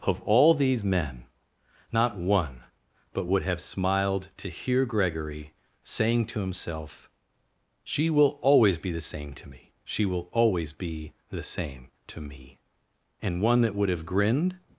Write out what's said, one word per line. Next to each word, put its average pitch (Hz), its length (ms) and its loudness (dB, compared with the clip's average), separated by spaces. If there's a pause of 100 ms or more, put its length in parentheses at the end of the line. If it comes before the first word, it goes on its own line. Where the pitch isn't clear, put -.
Of 92 200 0
all 131 300 4
these 131 300 0
men, 80 420 -2 (640)
not 113 260 0
one 87 460 0 (500)
but 95 140 -4
would 87 180 2
have 87 160 -2
smiled 98 800 -2
to 92 120 -10
hear 127 360 -2
Gregory 80 680 -2 (320)
saying 117 440 0
to - 120 -6
himself: 82 720 -6 (760)
"She 165 260 -2
will 147 320 4
always 117 360 6
be 90 140 -4
the 82 100 -4
same 73 320 -8
to 71 160 -14
me! - 240 -20 (100)
She - 220 -2
will 90 260 -2
always 95 400 2
be 80 420 -6 (160)
the 85 140 -6
same 67 460 -8 (180)
to - 140 -10
me!" 67 380 -12 (640)
And 90 200 -2
one 120 200 4
that 104 140 2
would 101 140 2
have 85 160 -2
grinned.... 117 540 0 (200)